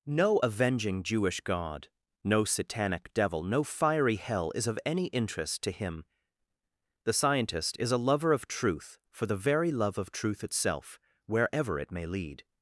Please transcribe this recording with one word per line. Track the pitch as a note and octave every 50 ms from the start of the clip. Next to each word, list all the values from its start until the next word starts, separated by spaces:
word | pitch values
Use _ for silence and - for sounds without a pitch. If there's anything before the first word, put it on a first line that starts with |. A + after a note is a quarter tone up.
| _
No | D3 D3 D#3 F#3 G#3+ G#3+ -
avenging | - A#2 G#2 G#2 B2+ B2+ C3 A#2+ G#2+ G#2 F#2 F#2+ F2
Jewish | - A2 A2 G2+ F#2 - -
God, | _ - F#2+ F2 E2+ D#2+ D2+ C#2+ - _ _ _ _ _ _ _ -
no | G2 G#2+ G#2+ G#2+
satanic | - - - F2+ - - A2+ G#2 G2 F#2 E2+ _ - _
devil, | A2 G#2 F#2+ E2+ D#2 E2+
no | F#2 A2 C#3+ D3+
fiery | - - - E3 D3+ D#3 D#3 C#3 A#2+ A2+
hell | G2+ - - A2+ F#2+ E2+ D#2+ -
is | - A2
of | A#2 A2 - -
any | C#3+ D#3+ F#3 F3+
interest | - - B2 A2+ G2+ - - D#2 - - - -
to | G2+
him. | F2+ - G#2+ F2+ E2 D#2+ D#2 _ _ _ _ _ _ _ _ _ _ _ _ _ _ _ _ _ _ _ _
The | A2+ A2
scientist | - - C#3 C#3+ C3+ A#2 - - E2 D#2 - - -
is | A#2 A#2
a | B2+
lover | A#2+ A#2+ C3 C#3+ D3 D#3+ D#3+
of | D3+ C3 -
truth | - - - - G#2+ E2 C#2+ - - - _ _ _
for | _ - A#2
the | G2+ G#2
very | F#2+ G2 C#3 C#3+ D#3 E3+ E3+
love | D3 A#2+ G#2 G2+ G2
of | - F#2+ -
truth | - - - A2 G#2 - -
itself, | - - - - G2 D#2+ D2 - - - - _ _ _ _ _
wherever | - G#2+ A2+ A#2 - - D3+ D3 A2 E2 C#2+
it | D2 -
may | F#2 F2 E2
lead. | E2 F2+ G2 F2 D2 C#2+ C2 - _ _ _